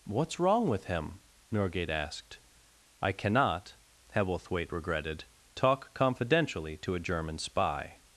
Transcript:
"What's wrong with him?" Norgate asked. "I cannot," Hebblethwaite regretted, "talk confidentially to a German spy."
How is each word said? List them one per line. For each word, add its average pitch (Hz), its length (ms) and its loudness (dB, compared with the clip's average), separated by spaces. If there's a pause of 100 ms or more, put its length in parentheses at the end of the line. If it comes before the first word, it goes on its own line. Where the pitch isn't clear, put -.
"What's 131 340 -2
wrong 202 280 4
with 107 180 0
him?" 82 360 -4 (300)
Norgate 92 380 0
asked. 78 500 -6 (640)
"I 98 100 2
cannot," 104 640 0 (400)
Hebblethwaite 90 600 0
regretted, 80 540 -4 (300)
"talk - 380 2
confidentially 123 840 0
to 92 180 -2
a 90 40 -2
German 80 380 -2
spy." - 600 -2 (180)